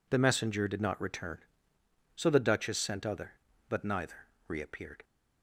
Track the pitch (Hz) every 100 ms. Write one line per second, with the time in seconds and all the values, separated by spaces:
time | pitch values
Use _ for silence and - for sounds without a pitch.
0 | _ 131 131 - 113 104 101 98 104 92
1 | 95 - 90 80 _ _ _ _ _ _
2 | _ - 170 143 110 107 - 101 - 98
3 | 107 92 85 _ _ _ _ 104 104 98
4 | 87 - - _ - 80 76 - 80 -
5 | - _ _ _